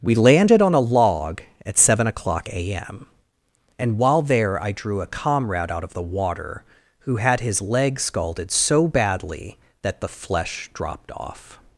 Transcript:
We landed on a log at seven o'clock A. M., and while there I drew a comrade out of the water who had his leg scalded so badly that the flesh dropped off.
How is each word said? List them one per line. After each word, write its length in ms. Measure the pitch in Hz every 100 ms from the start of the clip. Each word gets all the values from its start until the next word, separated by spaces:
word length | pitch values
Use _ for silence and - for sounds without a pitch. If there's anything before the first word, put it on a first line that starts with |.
We 120 | 120
landed 460 | 113 117 151 208 220
on 120 | 196
a 60 | 156
log 600 | 120 120 113 85 78 - - _
at 120 | - -
seven 300 | - 110 113
o'clock 420 | - - 82 -
A. 260 | 95 90
M., 340 | 95 - 98 - _ _ _ _ _ _ -
and 200 | 123 107
while 240 | 127 156
there 400 | 143 123 104 95
I 100 | 104
drew 300 | 101 107 101
a 60 | 87
comrade 640 | - 151 143 117 90 85
out 120 | 85
of 100 | 87
the 80 | 92
water 640 | 87 95 95 87 80 - _ _ _ _
who 180 | - 120
had 240 | 123 123
his 200 | 120 95
leg 380 | 101 123 135 135
scalded 520 | - 101 85 85 82
so 360 | - - 151 165
badly 680 | 131 104 95 85 78 95 - _ _
that 180 | 101 -
the 80 | 90
flesh 640 | - - 90 85 - -
dropped 380 | - 78 73 -
off. 480 | - - - - - _